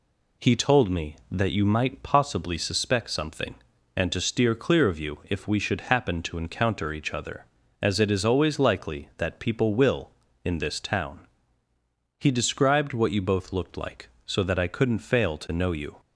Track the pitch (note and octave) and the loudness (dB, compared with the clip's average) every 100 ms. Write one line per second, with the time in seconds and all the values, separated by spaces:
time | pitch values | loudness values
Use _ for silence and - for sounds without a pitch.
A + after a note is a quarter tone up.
0 | _ _ _ _ B2+ A#2 - C#3+ G#2 F2+ | _ _ _ _ 2 2 4 4 4 0
1 | D#2 - _ F#2+ F#2+ F2+ G2+ G#2+ C3 - | -4 -10 _ -2 0 2 2 2 0 -4
2 | - C#3+ C#3 F#2+ E2+ E2+ - - - - | 2 2 2 -4 -4 -4 -4 -4 -2 -2
3 | - - D#2 - - - _ _ _ - | -2 -8 -8 -8 -10 -10 _ _ _ -2
4 | F2+ F#2 - - A#2+ A2 - E3+ A#2 D#2 | 0 0 -2 2 2 2 0 2 2 0
5 | D2+ D2 - F#2+ - G#2 - F#2 - B2+ | -6 -8 -6 -6 0 -2 0 -4 0 0
6 | - F2 - E2+ E2 - A#2 G#2 D#2 D2+ | 0 -4 -4 -6 -8 0 -2 0 -6 -6
7 | - D#2 - - - _ _ _ G#2 F#2+ | -8 -8 -10 -14 -18 _ _ _ -2 2
8 | G2+ G2+ A2 C3+ D#3 C#3 C3 F#2 - D2 | 2 2 2 2 2 2 2 2 -4 -10
9 | - - E2 - A#2+ A2 A2 G#2 C3+ D2+ | -12 -6 -6 -4 -6 0 0 4 2 2
10 | - _ _ _ F#2 E2 D2+ - - G2+ | -8 _ _ _ -4 -2 -4 -6 -4 -4
11 | C#2+ E2 - _ _ _ _ _ _ _ | -4 -12 -20 _ _ _ _ _ _ _
12 | _ _ D3 B2 A2 - C3+ D3 D3 A#2 | _ _ 0 2 -2 2 4 4 0 0
13 | A2 G2+ F#2+ F#2+ - F#2 E2 - D#2+ - | 2 2 0 0 0 -4 -4 -8 -10 -10
14 | - _ - - F#2 F2+ F2+ - C3 A2 | -20 _ -4 -2 0 0 -2 0 0 0
15 | - B2 F#2+ D2+ - E2+ F2+ D#2+ D2 - | 0 2 2 -2 -4 -2 0 -2 -6 -12
16 | _ | _